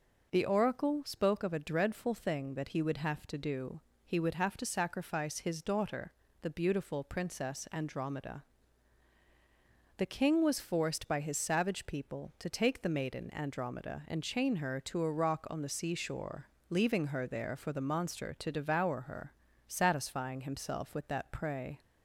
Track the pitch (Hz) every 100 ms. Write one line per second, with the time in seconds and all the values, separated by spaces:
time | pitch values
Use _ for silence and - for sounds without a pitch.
0 | _ _ _ 185 - 196 247 247 294 294
1 | - - 196 208 196 160 151 160 214 -
2 | 240 220 - 147 135 135 139 165 156 139
3 | 156 147 - 147 147 135 127 160 _ _
4 | _ 175 165 156 185 - 240 - 175 -
5 | - 165 151 - 180 160 175 208 190 127
6 | - _ _ _ 170 151 170 196 - 147
7 | 139 - 180 - 131 143 - 160 151 143
8 | 135 135 - - - _ _ _ _ _
9 | _ _ _ _ _ _ _ _ _ -
10 | 185 - 277 320 320 269 - 170 160 -
11 | - 151 151 147 - 165 185 180 - 147
12 | - 143 147 - 175 - 233 262 180 151
13 | 131 123 120 - 143 139 123 123 - 147
14 | 151 165 - 247 269 196 139 131 - 175
15 | 160 151 160 156 - 160 143 - 165 170
16 | - 131 - - - _ _ 175 233 214
17 | 147 139 127 120 113 135 - 143 135 156
18 | 175 - - - 160 147 147 160 185 123
19 | 127 - - _ _ _ _ - 180 151
20 | - 135 127 131 135 135 - 135 - 151
21 | - 139 - - 160 139 127 143 _ _